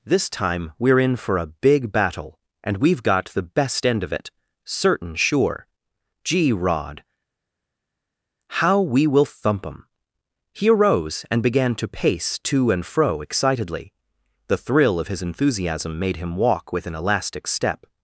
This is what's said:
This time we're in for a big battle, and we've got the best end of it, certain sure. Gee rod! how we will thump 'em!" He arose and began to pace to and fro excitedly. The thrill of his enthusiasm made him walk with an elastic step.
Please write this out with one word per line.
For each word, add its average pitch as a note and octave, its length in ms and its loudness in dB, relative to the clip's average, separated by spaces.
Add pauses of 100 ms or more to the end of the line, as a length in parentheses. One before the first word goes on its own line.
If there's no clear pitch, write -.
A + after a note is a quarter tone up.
This F3 280 0
time F2 480 -2
we're C3 200 4
in C3 160 2
for G#2 220 -2
a E2+ 80 -2
big B2+ 460 2
battle, F2+ 480 -2 (240)
and G2+ 140 -2
we've C3+ 260 2
got F#2+ 220 2
the - 180 -4
best C3 420 -2
end A2+ 180 0
of D2+ 80 -6
it, - 200 -6 (340)
certain F2 500 -2
sure. - 520 0 (560)
Gee D#3+ 280 2
rod! E2 520 -2 (1600)
how G3 200 4
we D3 260 2
will C#3+ 180 4
thump G#2 420 -2
'em!" - 220 -14 (640)
He G#3 160 2
arose F3+ 640 2
and A#2 120 2
began B2+ 340 2
to - 120 -6
pace - 560 -2
to C3 260 2
and F2+ 140 0
fro G#2+ 360 0
excitedly. A2+ 720 -4 (540)
The G2 100 2
thrill A#2+ 440 2
of D#2+ 80 -4
his F2+ 120 -6
enthusiasm E2+ 760 -2
made F#2 180 -2
him E2+ 200 -6
walk G2+ 380 0
with F2 120 -4
an E2 100 -6
elastic F2+ 520 -2
step. - 400 -4 (180)